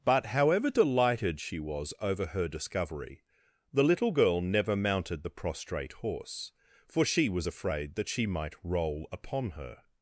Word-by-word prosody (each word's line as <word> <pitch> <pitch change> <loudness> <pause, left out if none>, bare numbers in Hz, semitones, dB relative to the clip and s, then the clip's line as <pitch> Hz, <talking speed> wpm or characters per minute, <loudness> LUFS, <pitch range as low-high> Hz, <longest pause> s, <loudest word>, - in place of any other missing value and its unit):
But 130 +1 +4
however 155 - +4
delighted 125 - +4
she 80 - -5
was 75 -1 -5
over 95 -1 -1
her 95 -4 -2
discovery, 80 -1 -5 0.5
the 140 0 +5
little 175 +10 +4
girl 85 - +5
never 105 +3 +2
mounted 95 -6 -1
the - - -6
prostrate - - -6
horse, - - -6 0.4
for - - +3
she - - +4
was 90 -1 -2
afraid 75 -3 -4
that 105 - -3
she 120 -3 0
might 80 -5 -5
roll 80 -3 -2
upon 130 -7 -5
her. 70 -5 -13
95 Hz, 155 wpm, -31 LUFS, 80-125 Hz, 0.5 s, the